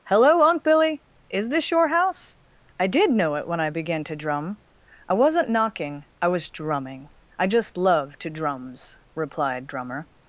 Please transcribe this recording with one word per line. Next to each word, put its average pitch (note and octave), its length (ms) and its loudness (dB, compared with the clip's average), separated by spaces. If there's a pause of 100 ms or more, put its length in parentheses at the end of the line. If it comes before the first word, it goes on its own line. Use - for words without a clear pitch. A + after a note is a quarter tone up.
"Hello, C#4 440 6
Unc' E4+ 140 0
Billy! D#4 400 2 (260)
Is G#3 200 -4
this D4+ 200 -2
your E4 180 2
house? F4 480 -2 (440)
I F#3 80 0
did D#4+ 240 2
know E3+ 240 2
it D3 120 -6
when E3+ 120 -2
I D#3 100 0
began D#3 360 -4
to D#3+ 100 -8
drum. D3+ 440 -4 (480)
I F#3 60 0
wasn't D4+ 380 2
knocking; F#3+ 560 -2 (160)
I F3 80 2
was F3+ 200 -2
drumming. C#3 600 -6 (280)
I F#3+ 100 0
just A3 280 0
love E3 440 0
to E3+ 100 -6
drums," C3+ 680 -6 (160)
replied C#3 540 -4
Drummer. C3 400 -8 (200)